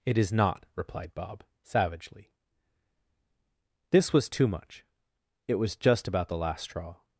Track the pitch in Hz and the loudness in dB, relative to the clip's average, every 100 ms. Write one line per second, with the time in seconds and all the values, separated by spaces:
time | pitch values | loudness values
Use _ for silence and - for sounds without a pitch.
0 | - 113 95 110 101 - - - - - | 0 0 2 2 2 0 -12 -12 -10 -10
1 | 90 - 90 107 - _ - 120 87 85 | -10 -10 -12 -14 -20 _ -2 0 0 -4
2 | - - - _ _ _ _ _ _ _ | -16 -20 -20 _ _ _ _ _ _ _
3 | _ _ _ _ _ _ _ _ _ 185 | _ _ _ _ _ _ _ _ _ 4
4 | - 151 - - 127 85 - - _ _ | 6 2 2 0 0 0 -10 -20 _ _
5 | _ _ _ _ - 104 110 - 131 117 | _ _ _ _ -4 -2 -2 2 2 2
6 | - 92 87 85 80 82 - - 85 87 | 0 -2 -2 -4 -4 -6 -10 -12 -12 -18
7 | _ | _